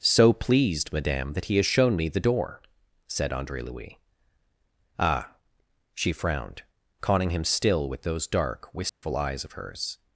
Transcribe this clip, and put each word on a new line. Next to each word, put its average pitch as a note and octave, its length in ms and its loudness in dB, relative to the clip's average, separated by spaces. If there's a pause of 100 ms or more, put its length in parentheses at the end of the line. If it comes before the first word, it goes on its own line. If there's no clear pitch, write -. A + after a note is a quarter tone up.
"So A2+ 300 8
pleased, A#2+ 580 0
madame, C#2+ 420 -2
that F2 120 -4
he G2 120 2
has G2 80 4
shown B2+ 300 4
me E2 140 0
the G2+ 100 -2
door," A2+ 440 -2 (420)
said - 260 -4
Andre C2+ 300 -6
Louis. A#1+ 380 -12 (960)
"Ah!" - 380 0 (580)
She - 180 -2
frowned, C#2 520 -4 (380)
conning F#2 280 2
him E2+ 140 -2
still D#2+ 440 0
with C2 140 -6
those E2 240 -4
dark, C#2 480 -4
wistful - 420 -6
eyes C#2 300 -4
of - 60 -18
hers. - 480 -10 (160)